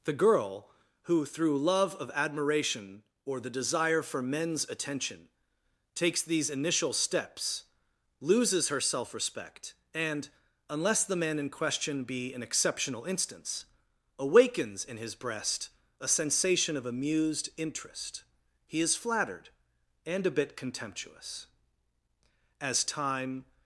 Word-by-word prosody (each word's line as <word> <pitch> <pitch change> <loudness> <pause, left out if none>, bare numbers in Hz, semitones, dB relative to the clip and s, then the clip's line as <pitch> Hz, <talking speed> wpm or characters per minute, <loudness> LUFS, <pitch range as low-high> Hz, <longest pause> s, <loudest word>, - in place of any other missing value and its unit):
The - - -1
girl - - +3 0.3
who, 170 -4 +2
through 150 0 0
love 190 +6 +3
of - - -9
admiration, 145 -9 0 0.2
or 135 -2 -5
the 125 +1 -9
desire 160 +5 +2
for 145 - -5
men's 150 +4 -1
attention, 130 -11 -5 0.6
takes 170 0 +2
these 160 -2 +1
initial 150 +4 +1
steps, - - 0 0.5
loses 215 - +4
her - - -1
self - - 0
respect, - - -6 0.2
and, 155 -3 -2 0.4
unless 205 +9 +3
the 195 -3 -2
man 160 -3 0
in 140 -1 -4
question 150 -3 -1
be 125 +1 -6
an 125 - -9
exceptional 115 - +1
instance, - - -3 0.5
awakens 135 - +5
in 120 -4 -12
his 110 -1 -7
breast - - -3 0.3
a - - -8
sensation 170 +2 +4
of 130 -3 -5
amused 150 +4 0
interest. 160 -3 -7 0.4
He 160 - -2
is 165 0 +5
flattered, 230 -1 -2 0.5
and 185 +4 -3
a 185 - +3
bit 150 -3 -1
contemptuous. 125 -1 -9 1.1
As - - +3
time 130 -2 -3
150 Hz, 125 wpm, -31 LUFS, 135-165 Hz, 1.1 s, awakens